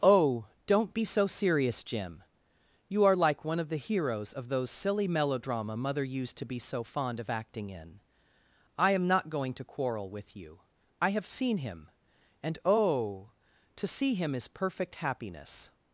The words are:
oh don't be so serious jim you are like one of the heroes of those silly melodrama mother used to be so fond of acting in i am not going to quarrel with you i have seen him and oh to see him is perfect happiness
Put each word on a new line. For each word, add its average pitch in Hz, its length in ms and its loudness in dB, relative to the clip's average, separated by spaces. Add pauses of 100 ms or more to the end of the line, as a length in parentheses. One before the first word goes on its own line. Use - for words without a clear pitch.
oh 151 440 6 (180)
don't 202 280 4
be 226 120 0
so 202 220 2
serious 151 560 2
jim 92 420 -6 (640)
you 202 160 2
are 196 120 8
like 156 280 2
one 160 160 0
of 156 100 -4
the 160 60 -2
heroes 135 560 -2
of 123 160 -8
those 127 220 0
silly 202 380 -2
melodrama 127 680 0
mother 139 280 -2
used 131 340 -6
to 131 80 -6
be 123 120 -6
so 120 260 -6
fond 123 360 -4
of 117 100 -8
acting 110 400 -4
in 85 320 -14 (760)
i 190 140 4
am 185 160 2
not 185 220 2
going 135 260 -2
to 123 80 -10
quarrel 113 460 -4
with 104 260 -10
you 82 260 -14 (400)
i 185 80 2
have 202 160 -2
seen 247 320 -2
him 87 340 -8 (500)
and 160 220 -4
oh 127 680 2 (440)
to 196 120 -6
see 269 260 0
him 165 200 0
is 123 140 -6
perfect - 480 -4
happiness 101 760 -8 (240)